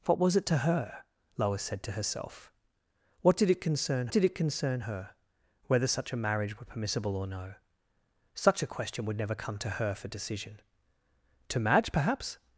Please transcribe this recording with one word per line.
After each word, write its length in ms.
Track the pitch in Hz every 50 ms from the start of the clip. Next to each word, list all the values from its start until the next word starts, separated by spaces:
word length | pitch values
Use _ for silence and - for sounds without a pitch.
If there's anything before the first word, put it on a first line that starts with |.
| _
What 140 | - 170 -
was 160 | 180 180 175
it 100 | 196 -
to 120 | - 170 131
her? 440 | 123 165 170 170 117 - - - - _ _ _ _ _ _
Lois 240 | - 110 101 101 98
said 220 | - - 101 101 -
to 80 | -
herself; 600 | 98 110 104 - - - - - - - - - _ _ _ _ _ _ _ _ _ _ _ _ _ _
what 160 | - 180 180
did 140 | - 214 180
it 100 | 180 -
concern 460 | - 170 156 139 - - 139 127 123 117
did 140 | - 220 185
it 100 | 180 -
concern 460 | - 160 151 - - - 135 127 127
her, 340 | 107 113 110 95 95 - - _ _ _ _ _ _ _ _ _ _
whether 180 | - 131 120 127
such 260 | 127 - - - -
a 100 | - 120
marriage 360 | 110 107 107 107 104 101 104
were 80 | - -
permissible 500 | - - 117 107 101 - 120 101 104 98
or 120 | 95 95
no? 260 | 95 95 92 92 95 95 - _ _ _ _ _ _ _ _ _ _ _ _ _ _ _
Such 300 | - - 196 185 - 151
a 100 | - -
question 320 | - 110 - - - 110
would 120 | 104 107
never 180 | 107 110 101 113
come 240 | - - - 107 101
to 100 | - 110
her 240 | 95 - 117 104 98
for 140 | - -
decision. 540 | - - 98 - - 110 101 - 104 104 107 _ _ _ _ _ _ _ _ _ _ _ _ _ _ _ _ _ _
To 100 | - 127
Madge, 320 | 110 107 139 208 233 -
perhaps? 480 | - 160 139 196 269 - - - - _ _ _ _